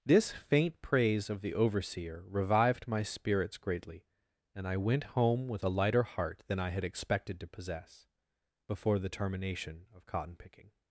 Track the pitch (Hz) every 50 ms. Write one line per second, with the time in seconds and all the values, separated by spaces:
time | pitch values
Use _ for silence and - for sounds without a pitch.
0 | _ 123 156 214 - - - - - _ 143 147 160 170 - _ - - - 131
1 | 120 110 107 107 104 - 104 98 98 98 - 101 113 113 104 101 92 - - 90
2 | 85 82 80 85 92 95 95 98 95 95 107 110 117 123 127 - - - 110 107
3 | 107 - - - _ 107 101 98 90 87 - - - 101 90 85 - 87 82 -
4 | _ _ _ _ _ _ _ _ _ _ _ 98 95 92 95 95 98 110 123 143
5 | - - - 127 120 117 117 127 131 127 113 98 - 95 92 95 95 104 110 120
6 | 117 - - - 87 78 - - - - 98 92 92 90 90 95 92 90 - -
7 | - - 104 98 _ - 95 87 90 - - - 90 92 85 80 - _ - -
8 | _ _ _ _ _ _ _ _ _ _ _ _ _ - 104 - - 110 104 98
9 | 95 92 - - 104 95 95 92 95 95 90 - - - 80 82 92 _ - 90
10 | _ - - 87 76 82 87 - - 92 - - - 98 _ _ _ _